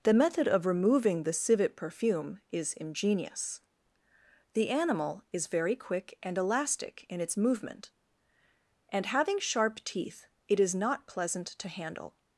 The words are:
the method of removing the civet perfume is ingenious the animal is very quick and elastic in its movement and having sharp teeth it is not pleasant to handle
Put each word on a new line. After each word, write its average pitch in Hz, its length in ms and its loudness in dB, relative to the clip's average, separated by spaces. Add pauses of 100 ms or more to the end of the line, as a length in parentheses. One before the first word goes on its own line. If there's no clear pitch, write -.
the 214 100 6
method 294 340 6
of 180 180 2
removing 185 580 4
the 160 100 0
civet 202 420 2
perfume 180 760 -2
is 165 240 -4
ingenious 160 880 -4 (920)
the 220 160 0
animal 214 600 -2
is 175 160 -4
very 175 280 0
quick - 480 -6
and 180 140 -4
elastic 226 720 -2
in 175 140 -6
its 165 160 -2
movement 226 540 -2 (1000)
and 196 160 -2
having 311 340 0
sharp 220 440 0
teeth - 420 -8 (220)
it 202 140 4
is 185 140 4
not - 320 -2
pleasant 180 400 -6
to - 220 -12
handle 160 460 -10 (220)